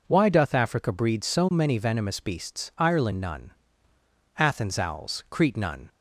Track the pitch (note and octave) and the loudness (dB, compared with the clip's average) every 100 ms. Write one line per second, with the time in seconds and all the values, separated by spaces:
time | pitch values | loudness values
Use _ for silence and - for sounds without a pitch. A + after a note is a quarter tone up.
0 | _ E3+ G#3+ E3 C#3+ C3 A#2 A#2 - F#2 | _ 4 6 4 4 2 0 0 -4 0
1 | A#2 A2 - - F3+ E3+ D3+ A#2 A2+ A2+ | 0 0 -2 0 2 2 2 2 0 0
2 | G2+ - - F2 - - - - E3 E3+ | -2 -4 -6 -6 -8 -12 -12 0 2 2
3 | A2+ F#2+ F#2 C#2+ A#1+ _ _ _ _ _ | 0 -2 -4 -8 -12 _ _ _ _ _
4 | _ _ _ - D3+ - G#2 F2 F2+ D#2 | _ _ _ -2 -2 0 -4 -2 -4 -6
5 | - - - - D#3 A2 F#2 C2+ C2+ _ | -10 -12 -10 0 0 0 -6 -6 -16 _